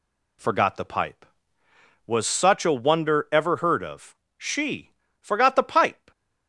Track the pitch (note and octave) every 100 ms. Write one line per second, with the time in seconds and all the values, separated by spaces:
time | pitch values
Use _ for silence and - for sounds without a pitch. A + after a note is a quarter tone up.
0 | _ _ _ _ - G#2 G2+ - F2+ F#2+
1 | D#2+ - _ _ _ _ _ _ _ _
2 | - A2+ G#2 - F3+ G3+ F3 C3+ B2+ E3
3 | D#3 D3+ - D3+ D#3+ D#3 E3+ B2+ E2+ C#2+
4 | - _ _ _ - - D4 A#2+ - _
5 | _ _ - G#3 C4 C4 - D#4+ D#4 -
6 | _ _ _ _